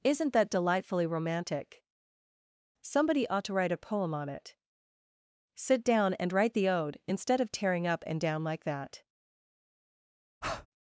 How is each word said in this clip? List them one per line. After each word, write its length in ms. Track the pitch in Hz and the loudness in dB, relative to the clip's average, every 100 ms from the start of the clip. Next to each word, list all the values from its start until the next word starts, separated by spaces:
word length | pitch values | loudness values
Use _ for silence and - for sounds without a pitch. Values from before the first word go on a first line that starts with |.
Isn't 300 | 269 285 311 | 0 0 2
that 160 | 233 208 | 2 2
delightfully 560 | 190 175 185 - 180 | 2 2 0 0 -2
romantic? 760 | 165 165 165 170 175 147 - - _ _ _ _ _ _ _ _ _ _ | 0 0 -2 -4 -4 -6 -6 -20 _ _ _ _ _ _ _ _ _ _
Somebody 460 | - 277 311 294 233 | -2 2 2 2 0
ought 160 | 196 | -2
to 80 | 202 | -2
write 180 | 190 180 | -2 0
a 60 | 175 | -2
poem 360 | - 208 175 | -2 -2 -2
on 160 | 151 143 | -2 -6
it. 260 | 139 - _ _ _ _ _ _ _ _ _ _ | -10 -14 _ _ _ _ _ _ _ _ _ _
Sit 280 | - - 262 | -14 2 2
down 320 | 240 226 196 | 4 4 4
and 180 | 190 175 | 0 0
write 220 | 185 226 | 2 2
the 120 | 226 190 | 2 2
ode 300 | 180 151 - - | 2 -2 -6 -6
instead 320 | 190 - 254 | -4 0 2
of 120 | 240 | 2
tearing 340 | - 196 180 | 0 0 2
up 180 | 175 170 - | 0 -2 -2
and 120 | 160 | -2
down 240 | 160 156 | -2 -2
like 200 | 160 160 | -4 -4
that. 400 | 165 143 139 - _ _ _ _ _ _ _ _ _ _ _ _ _ _ - - - _ | -4 -6 -8 -16 _ _ _ _ _ _ _ _ _ _ _ _ _ _ -8 -8 -12 _